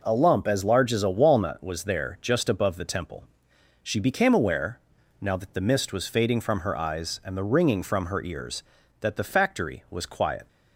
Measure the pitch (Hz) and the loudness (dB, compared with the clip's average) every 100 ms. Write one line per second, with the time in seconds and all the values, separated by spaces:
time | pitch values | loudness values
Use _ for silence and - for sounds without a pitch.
0 | - 113 170 127 104 101 98 123 123 113 | 0 4 4 4 2 0 4 4 4 2
1 | 98 92 156 127 85 - 87 87 95 87 | 0 4 6 6 2 -6 -8 -6 -4 -4
2 | 65 90 - 120 - 104 101 87 85 95 | -4 -8 -2 0 0 0 0 0 -6 -6
3 | 85 50 - _ _ _ _ _ - - | -8 -14 -18 _ _ _ _ _ -4 0
4 | 117 - 254 233 104 76 80 120 _ _ | 0 2 4 4 4 0 -2 -8 _ _
5 | _ _ 101 92 98 - 98 135 - 95 | _ _ -4 -4 -4 -2 0 0 0 -6
6 | - 113 117 120 113 101 92 73 80 78 | -2 0 2 0 0 -2 -2 -4 -4 -4
7 | 82 - - 95 101 147 170 101 82 101 | -8 -10 -8 -6 0 2 2 0 -2 -4
8 | 87 98 87 76 60 - _ _ _ _ | -2 -6 -6 -10 -10 -12 _ _ _ _
9 | 110 - 101 190 190 - 80 64 _ 90 | -6 -4 -2 0 0 -2 -8 -8 _ -10
10 | - - 82 53 - _ _ | -10 -2 -2 -2 -12 _ _